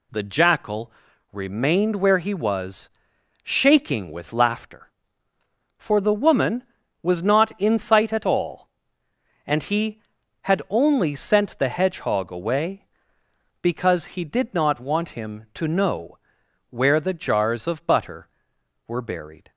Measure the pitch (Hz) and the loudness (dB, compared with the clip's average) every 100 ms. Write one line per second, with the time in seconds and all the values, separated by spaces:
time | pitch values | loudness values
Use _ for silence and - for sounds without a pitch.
0 | _ 107 101 139 175 160 - 107 117 _ | _ -8 -4 2 2 2 -2 -8 -8 _
1 | _ _ _ 101 95 104 135 180 214 202 | _ _ _ -8 -6 -2 0 2 0 0
2 | 196 185 170 196 110 95 92 - - _ | 2 2 0 -2 -2 -2 -4 -10 -20 _
3 | _ _ _ _ - - 269 294 - 120 | _ _ _ _ -6 2 4 4 2 -4
4 | 87 80 85 117 120 117 - 65 - _ | -4 -10 -6 2 2 2 -12 -20 -20 _
5 | _ _ _ _ _ _ _ _ - 208 | _ _ _ _ _ _ _ _ 0 2
6 | 202 208 294 254 139 240 _ _ _ _ | 2 2 4 4 2 -2 _ _ _ _
7 | 170 175 185 214 220 - 208 226 - 214 | 0 2 4 4 4 0 0 0 4 4
8 | 226 220 196 117 80 - _ _ _ _ | 4 -2 0 0 -2 -10 _ _ _ _
9 | _ _ _ _ - 151 - 208 220 214 | _ _ _ _ -4 -4 0 -2 -2 -8
10 | _ _ _ _ - 190 - 214 294 277 | _ _ _ _ 0 0 0 0 2 2
11 | 160 143 - 208 208 - 131 - 185 - | 0 -4 0 2 2 -2 -4 0 -2 -2
12 | 123 101 92 90 98 131 170 196 _ _ | -2 -2 -2 -6 -2 -2 -4 -10 _ _
13 | _ _ _ _ _ _ 175 - 185 180 | _ _ _ _ _ _ -4 0 0 0
14 | - - 160 240 254 180 151 131 127 156 | -2 -8 -4 -2 -2 0 0 0 -2 -4
15 | 165 - 110 107 107 - 156 175 196 87 | -4 -8 -8 -10 -14 -6 -2 0 0 -2
16 | 82 - _ _ _ _ _ 120 135 151 | -8 -18 _ _ _ _ _ 0 2 2
17 | 160 170 - 107 107 117 - 160 - 127 | 0 -6 0 0 2 -2 -4 -6 0 0
18 | - 82 - _ _ _ _ _ - 117 | 0 -16 -18 _ _ _ _ _ -8 -8
19 | 117 85 78 78 _ | -6 -8 -10 -18 _